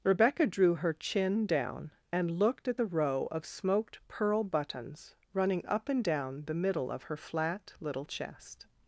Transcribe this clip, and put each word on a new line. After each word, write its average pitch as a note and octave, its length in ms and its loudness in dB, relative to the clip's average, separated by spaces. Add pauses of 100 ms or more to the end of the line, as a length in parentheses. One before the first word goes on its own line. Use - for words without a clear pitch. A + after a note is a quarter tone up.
Rebecca A3 440 4
drew F3+ 260 4
her D#3+ 200 0
chin G3 520 0
down C#3+ 460 -2 (200)
and E3+ 280 0
looked A3 280 2
at B3 120 -2
the A#3+ 80 2
row D3 480 0
of D#3+ 120 -4
smoked - 600 -2
pearl G#3 380 0
buttons D3 720 -4 (160)
running F#3+ 320 2
up - 240 -2
and C4 160 0
down C#3+ 400 -2
the D#3 100 -4
middle E3+ 340 0
of C3 140 -6
her D3+ 140 -6
flat E3 640 -4
little C#3+ 240 -4
chest. - 640 -12 (200)